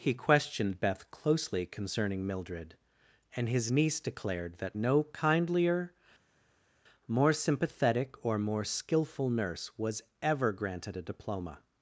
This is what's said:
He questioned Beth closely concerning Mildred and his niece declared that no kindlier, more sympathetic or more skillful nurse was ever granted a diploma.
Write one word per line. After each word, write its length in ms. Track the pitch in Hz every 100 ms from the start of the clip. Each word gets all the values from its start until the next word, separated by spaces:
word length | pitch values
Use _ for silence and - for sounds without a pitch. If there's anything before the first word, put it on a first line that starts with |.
He 140 | 147
questioned 640 | 123 - 151 - - 101 90
Beth 340 | 104 95 -
closely 540 | - 151 160 - 92
concerning 600 | 90 - 98 - 104 95
Mildred 520 | 95 95 87 85 80 - _ _ _ _ _
and 140 | - 117
his 240 | 123 113
niece 280 | 131 156 -
declared 600 | - - 104 90 87 85
that 180 | 95
no 300 | 104 117 143
kindlier, 880 | 151 - 156 160 170 175 175 175 175 _ _ - _ _ _ _ _ _ _ _ -
more 240 | 113 147
sympathetic 840 | 151 - 139 165 - 127 117 107 -
or 140 | 117 107
more 240 | 104 107
skillful 680 | 104 - - 160 151 - 135
nurse 440 | 117 95 82 - -
was 260 | 110 107 - _
ever 300 | 151 147 123
granted 440 | 95 101 90 - 90
a 60 |
diploma. 600 | 85 - - 98 87 76 _ _